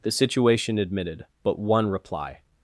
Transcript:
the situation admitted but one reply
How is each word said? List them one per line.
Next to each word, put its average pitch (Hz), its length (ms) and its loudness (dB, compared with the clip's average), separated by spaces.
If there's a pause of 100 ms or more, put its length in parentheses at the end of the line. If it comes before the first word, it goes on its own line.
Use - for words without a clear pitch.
the 110 80 -2
situation 117 680 2
admitted 90 460 -4 (160)
but - 160 0
one 107 300 2
reply 78 500 -6 (260)